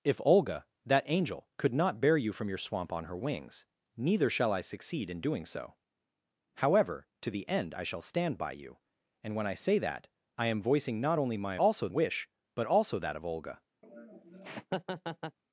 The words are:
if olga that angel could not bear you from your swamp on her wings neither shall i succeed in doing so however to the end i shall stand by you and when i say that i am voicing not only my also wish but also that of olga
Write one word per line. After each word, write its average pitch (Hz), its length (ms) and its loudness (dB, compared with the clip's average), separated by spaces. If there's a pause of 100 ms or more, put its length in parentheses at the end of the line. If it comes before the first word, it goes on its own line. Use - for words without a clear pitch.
if 139 200 2
olga 127 420 4 (180)
that 135 220 4
angel 143 420 0 (100)
could 123 180 2
not 147 260 0
bear 156 160 6
you 107 160 0
from 104 160 -4
your 95 80 -2
swamp 90 340 -4
on 85 120 -4
her 82 120 -8
wings 92 520 -8 (280)
neither 151 360 2
shall 117 200 2
i 95 100 0
succeed 101 500 -4
in 87 100 -6
doing 113 240 -2
so - 300 -8 (800)
however 135 500 2 (160)
to - 80 -4
the - 180 -4
end 131 280 -2
i 92 80 -8
shall 85 180 -6
stand 170 360 -2
by 76 160 -4
you 69 260 -14 (440)
and 107 120 -6
when 107 120 0
i 98 60 -2
say 147 240 2
that 82 300 -2 (320)
i 120 80 2
am 110 140 0
voicing 127 380 2
not 156 200 2
only 123 200 0
my 98 200 -4
also 170 340 2
wish - 360 -2 (260)
but 117 140 -2
also 170 320 2
that 78 160 -4
of 78 80 -10
olga 80 360 -6 (1900)